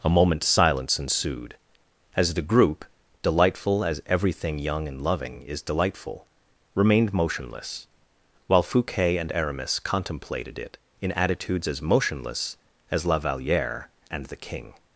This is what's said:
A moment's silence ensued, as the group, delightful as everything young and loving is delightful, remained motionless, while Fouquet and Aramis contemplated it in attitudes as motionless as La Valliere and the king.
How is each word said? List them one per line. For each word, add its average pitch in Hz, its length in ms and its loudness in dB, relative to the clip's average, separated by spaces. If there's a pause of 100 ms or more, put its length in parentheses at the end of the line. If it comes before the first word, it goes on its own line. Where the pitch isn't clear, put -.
A 85 60 2
moment's 87 380 4
silence 69 500 2
ensued, 65 580 -6 (600)
as 85 180 2
the 82 80 0
group, 82 440 2 (360)
delightful 92 640 2
as 80 220 -2
everything 90 500 0
young 76 300 -4
and 67 140 -8
loving 67 420 -2
is 71 180 -8
delightful, 80 640 -2 (460)
remained 107 400 4
motionless, 69 760 -4 (600)
while 92 160 8
Fouquet 90 540 2
and 82 160 -6
Aramis 71 460 -4
contemplated 69 800 -6
it - 200 -10 (240)
in 92 120 -2
attitudes 90 540 -2
as 76 140 -4
motionless 80 760 -2 (340)
as 82 140 -2
La 80 140 2
Valliere 67 720 -2 (220)
and 69 160 -8
the 73 100 -10
king. 58 380 -12 (220)